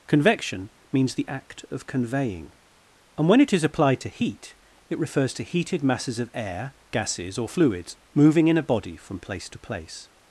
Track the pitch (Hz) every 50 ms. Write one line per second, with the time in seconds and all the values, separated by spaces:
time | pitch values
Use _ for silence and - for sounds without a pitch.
0 | _ - - 147 143 208 226 - - - - 92 95 110 _ _ _ _ - 135
1 | 131 123 - - 139 - 143 135 - _ - - - - 143 131 - - - 131
2 | 120 113 123 139 139 117 92 82 73 - _ _ _ _ _ _ _ _ _ _
3 | _ _ _ - 151 165 208 262 294 277 208 175 156 147 - - 151 139 131 -
4 | - - - - 240 113 98 - - - - _ _ _ _ _ _ _ 170 -
5 | 156 - - 151 135 123 - - 117 - - 175 165 - 185 170 147 135 127 -
6 | - 135 113 113 120 110 - 127 110 98 87 90 120 139 - _ _ _ - 120
7 | 104 - - - 87 92 98 127 113 107 - 185 165 127 98 87 87 - - _
8 | _ _ _ 147 143 156 151 170 156 165 165 165 139 - 127 104 - 90 82 82
9 | - - 98 90 - - 101 87 - - - - - - 113 87 82 - - -
10 | - _ _ _ _ _